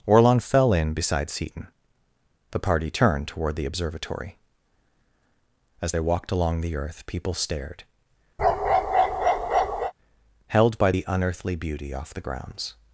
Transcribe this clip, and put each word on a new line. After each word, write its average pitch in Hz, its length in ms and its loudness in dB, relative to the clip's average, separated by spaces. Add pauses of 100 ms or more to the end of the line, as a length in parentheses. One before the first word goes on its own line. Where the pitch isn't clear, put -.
Orlon 117 340 8
fell 131 340 4
in 78 200 2
beside 76 360 -2
Seaton - 380 -10 (840)
the - 80 -4
party 80 320 0
turned 73 360 2
toward 76 280 -4
the 76 100 -4
observatory. 80 720 -8 (1400)
As 85 120 -4
they 82 100 0
walked 85 300 -2
along 85 300 2
the 82 140 -4
Earth 73 320 -8
people 90 280 -4
stared, - 500 -8 (2750)
held 113 300 2
by 95 140 4
the 92 180 0
unearthly 92 480 -2
beauty 73 380 -6
off - 180 -10
the - 80 -10
grounds. - 540 -10 (200)